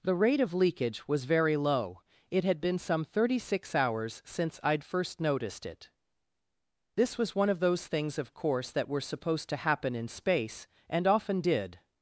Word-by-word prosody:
The 185 0 +2
rate 235 +9 +4
of 245 -9 +1
leakage 160 -12 +1
was 145 -2 0
very 160 +1 +4
low. 130 - 0 0.3
It 185 +1 +2
had 185 -4 +2
been 180 +3 0
some 160 -2 -1
thirty 235 - +2
six 200 -5 -4
hours 115 -3 0
since 165 -2 -4
I'd 150 0 +2
first 180 0 -3
noticed 135 - -2
it. - - -12 1.0
This 235 +4 +2
was 230 -5 -1
one 200 +1 +3
of 200 -4 +1
those 180 -1 +2
things, 150 -2 -3
of 140 -6 -5
course, 130 -6 -2
that - - -1
were 145 0 -2
supposed 155 +3 -3
to 150 - -1
happen 140 -5 0
in 115 0 -5
space, 115 - -1 0.2
and 170 +3 0
often 200 -2 +3
did. 100 - 0
160 Hz, 185 wpm, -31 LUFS, 135-185 Hz, 1.0 s, rate